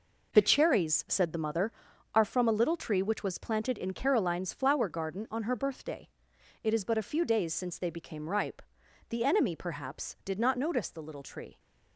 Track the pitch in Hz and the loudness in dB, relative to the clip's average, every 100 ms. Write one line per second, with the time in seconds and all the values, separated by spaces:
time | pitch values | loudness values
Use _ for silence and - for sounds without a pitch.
0 | _ _ _ 214 202 - 330 240 160 - | _ _ _ 4 6 4 4 4 2 -2
1 | - - 170 165 156 165 214 - - - | -4 0 0 0 -2 0 -2 -4 -20 -20
2 | _ 220 214 254 233 214 247 339 - 190 | _ 2 4 2 2 4 2 0 0 0
3 | 196 214 196 - - 220 220 247 190 185 | 0 -2 -4 -6 -2 -2 0 -2 -4 -2
4 | 269 254 180 175 185 - 262 294 202 165 | 2 2 2 -2 -4 0 0 2 0 -2
5 | 160 165 220 226 214 247 277 262 - 113 | -4 -6 -6 -4 -2 0 -2 -4 -8 -10
6 | - _ _ _ - _ 220 220 190 220 | -12 _ _ _ -20 _ 0 0 2 -2
7 | - 302 269 226 170 - 180 - 175 165 | 0 -2 2 2 0 -4 -6 -4 -4 -4
8 | - 156 151 202 147 - - _ _ - | -8 -8 -2 -2 -2 -6 -20 _ _ -20
9 | _ 233 247 392 233 160 175 147 135 - | _ 0 2 4 2 0 -6 -6 -8 -10
10 | - - - 190 240 247 302 277 - 170 | -12 -10 -6 0 0 0 0 -2 -4 -10
11 | 151 143 - 160 120 - _ _ _ | -10 -10 -10 -10 -12 -14 _ _ _